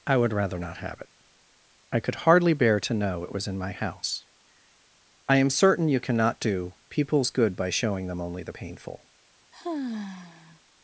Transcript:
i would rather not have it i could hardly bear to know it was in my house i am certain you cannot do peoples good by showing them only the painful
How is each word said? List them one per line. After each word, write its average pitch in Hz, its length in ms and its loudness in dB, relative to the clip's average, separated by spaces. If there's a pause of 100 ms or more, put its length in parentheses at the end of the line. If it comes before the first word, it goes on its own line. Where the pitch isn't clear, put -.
i 135 100 4
would 117 160 2
rather 98 240 -2
not 85 200 -8
have 82 240 -10
it - 80 -16 (800)
i 127 80 0
could - 160 -4
hardly 175 380 4
bear 117 260 4
to - 140 -4
know 98 300 -2
it - 80 -10
was 98 160 -4
in 95 100 -4
my 95 140 -4
house - 540 -8 (1000)
i 135 100 6
am 135 120 4
certain 165 400 4
you 135 100 2
cannot 113 400 2
do 92 360 -2 (140)
peoples 143 400 0
good 107 260 2
by 92 140 -2
showing 95 380 -2
them 90 120 -4
only 87 240 -6
the 90 100 -12
painful - 580 -14 (1700)